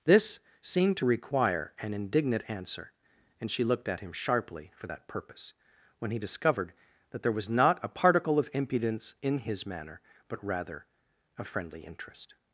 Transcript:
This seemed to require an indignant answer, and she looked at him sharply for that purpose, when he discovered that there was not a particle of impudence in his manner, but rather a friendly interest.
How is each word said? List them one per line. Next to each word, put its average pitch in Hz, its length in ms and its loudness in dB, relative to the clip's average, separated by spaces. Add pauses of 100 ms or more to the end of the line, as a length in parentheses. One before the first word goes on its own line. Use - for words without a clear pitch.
This 208 340 6 (220)
seemed 185 360 2
to - 80 0
require 117 760 2
an 107 140 -4
indignant 107 540 0
answer, 92 440 -8 (480)
and 113 120 -6
she - 120 0
looked 120 240 0
at 92 140 -4
him 90 120 -10
sharply 90 640 -2
for - 120 -12
that 78 220 -12
purpose, - 460 -10 (460)
when 110 120 -4
he 117 80 -4
discovered 104 560 0 (380)
that 120 120 -8
there 120 80 2
was 104 180 -4
not 131 340 4
a 104 60 -6
particle 170 500 4
of 127 140 0
impudence 117 680 -2
in 139 180 0
his 110 260 -4
manner, 80 360 -8 (280)
but 117 140 -8
rather 87 420 -4 (520)
a - 60 -8
friendly 82 380 -8
interest. - 540 -16 (180)